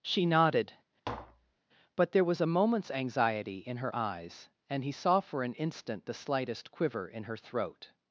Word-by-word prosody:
She 190 -4 +3
nodded, 160 -1 +5 1.2
but 175 -1 +4
there 195 - +7
was 175 0 +1
a 170 - +3
moment's 200 +5 +3
anxiety 115 -6 0
in 125 +6 -8
her 125 0 -3
eyes, 90 -7 -5 0.2
and 140 -1 -2
he 140 - -3
saw 180 +7 +4
for 170 -9 -5
an 125 -1 -3
instant 150 - -5
the 120 - -7
slightest 130 -5 -3
quiver - - -2
in 110 -1 -10
her 115 +1 -7
throat. - - -6
135 Hz, 170 wpm, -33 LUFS, 115-170 Hz, 1.2 s, there